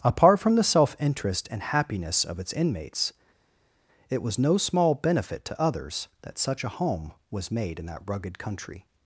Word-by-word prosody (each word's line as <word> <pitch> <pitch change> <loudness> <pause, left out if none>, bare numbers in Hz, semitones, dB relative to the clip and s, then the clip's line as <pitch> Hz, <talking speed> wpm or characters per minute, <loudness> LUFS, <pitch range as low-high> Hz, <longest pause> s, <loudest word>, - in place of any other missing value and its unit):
Apart 170 +11 +7
from 220 +3 +4
the 225 - +5
self 160 -9 +5
interest 135 - -1
and 110 -3 -7
happiness 100 - +1
of 85 +1 -9
its 95 -1 -6
inmates, 155 - -1 1.0
it 130 -1 -2
was 115 -1 -3
no 155 +8 +4
small 175 -5 +3
benefit 165 +5 -1
to - - -7
others 160 -1 -2 0.2
that - - -13
such - - -1
a - - -3
home 80 +1 -4 0.2
was 95 -5 -7
made 110 -8 -4
in 90 - -10
that 85 -2 -11
rugged 100 -2 -7
country. 100 -4 -10
120 Hz, 180 wpm, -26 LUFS, -, 1.0 s, Apart